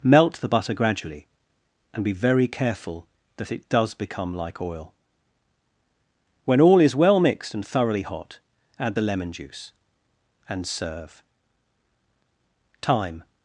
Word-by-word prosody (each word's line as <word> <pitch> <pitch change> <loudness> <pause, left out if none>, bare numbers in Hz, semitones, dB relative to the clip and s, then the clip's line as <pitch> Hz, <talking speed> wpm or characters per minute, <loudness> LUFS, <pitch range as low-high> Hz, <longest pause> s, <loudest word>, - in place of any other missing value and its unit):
Melt 150 +5 +7
the - - -3
butter 115 -4 0
gradually, 95 -10 -3 0.7
and 110 - -4
be 105 - -1
very 125 +6 +2
careful 95 -9 -5 0.3
that - - -9
it - - -9
does 115 -2 +1
become 95 -3 -7
like 85 -1 -8
oil. 85 -3 -9 1.5
When 130 +1 +4
all 180 +5 +9
is 145 -5 +5
well 185 +7 +6
mixed 170 - 0
and 105 -2 -7
thoroughly 115 -4 0
hot, - - -12 0.4
add 115 -2 -4
the 110 - -1
lemon 95 -5 -3
juice, 85 - -14 0.8
and 95 -2 -7
serve. 80 -3 -8 1.6
Time. 85 -2 -1
105 Hz, 130 wpm, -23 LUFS, 90-125 Hz, 1.6 s, all